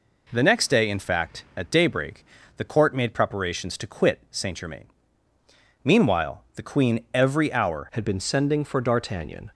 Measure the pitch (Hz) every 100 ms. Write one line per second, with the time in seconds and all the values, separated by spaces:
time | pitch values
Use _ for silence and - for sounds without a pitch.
0 | _ _ _ 117 156 233 - 123 110 98
1 | - 87 82 - - - 90 160 165 95
2 | 71 - _ - - - 113 - 151 131
3 | 120 - 110 101 90 85 92 - - -
4 | 180 - _ - 98 85 85 65 - _
5 | _ _ _ _ _ _ _ _ 127 220
6 | 147 87 76 - _ - - 143 127 117
7 | _ 127 135 147 151 123 98 78 71 -
8 | 110 95 - 139 143 151 143 139 123 120
9 | - 92 76 87 104